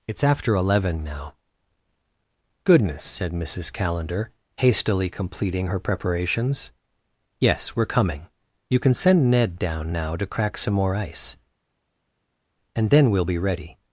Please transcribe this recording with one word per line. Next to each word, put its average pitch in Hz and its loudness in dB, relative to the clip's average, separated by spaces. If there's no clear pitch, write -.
"It's - -4
after 139 2
eleven 92 0
now." 71 -10
"Goodness!" 107 4
said - -4
Missus 85 -4
Callender, 87 -4
hastily 101 2
completing 92 -4
her 90 -2
preparations. 95 -2
"Yes! 98 0
we're 113 0
coming. 82 -2
You 127 2
can 131 4
send 160 4
Ned 117 2
down 82 -4
now 82 -2
to 95 -4
crack 107 -2
some - 0
more 98 0
ice, - -4
and 110 0
then 139 6
we'll 92 2
be 87 -2
ready." 85 -4